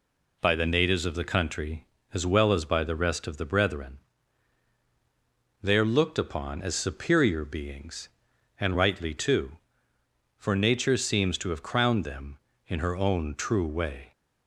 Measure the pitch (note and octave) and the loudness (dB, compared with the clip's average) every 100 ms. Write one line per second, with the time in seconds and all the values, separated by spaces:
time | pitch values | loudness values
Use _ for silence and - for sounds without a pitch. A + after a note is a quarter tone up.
0 | _ _ _ _ F2+ E2 E2 F2 F2 F#2 | _ _ _ _ 2 2 2 4 4 2
1 | E2+ D#2 D#2+ F#2+ D#2+ - D#2 D#2 _ _ | 0 -4 0 0 0 -4 -6 -8 _ _
2 | _ F#2 F2 G2+ G#2+ F#2 D#2 E2 D#2 D#2+ | _ -4 2 4 6 2 2 0 0 0
3 | F2 E2 - D2+ D2+ F#2+ G2+ D2 C#2 C2+ | 0 -2 -8 -10 -2 2 2 -2 -12 -16
4 | _ _ _ _ _ _ _ _ _ _ | _ _ _ _ _ _ _ _ _ _
5 | _ _ _ _ _ _ F#2+ G#2 A2 B2 | _ _ _ _ _ _ 2 2 4 2
6 | D#3+ - F2 D#2 C#2+ D#2 F#2 - F#2+ D#2+ | 2 0 -4 -6 -6 -6 -6 -4 -4 -6
7 | - E3+ B2+ D#2+ D2 D2+ C#2+ C#2 D2+ - | 0 4 4 0 -6 -8 -10 -12 -14 -16
8 | - _ _ _ _ _ G2 F2 G2 F2+ | -16 _ _ _ _ _ -2 2 2 2
9 | E2 D2+ - A#2+ C#2 D2 _ _ _ _ | -8 -4 0 0 0 -14 _ _ _ _
10 | _ _ _ _ - G2 A2 B2 - B2 | _ _ _ _ 0 2 2 2 2 0
11 | - G#2+ F#2+ F2 F#2 D#2+ - A#2+ A#2+ A2+ | 2 0 0 -2 -4 -6 -2 2 2 2
12 | D2 C#2 C#2+ C#2 _ _ _ F2 F2 F2+ | -2 -8 -12 -14 _ _ _ -2 -2 0
13 | G2 F#2 D2+ D2 - A2 D#2+ D#2 D#2+ C2+ | 0 2 -2 -6 -2 0 0 -2 -4 -6
14 | C2 _ _ _ | -18 _ _ _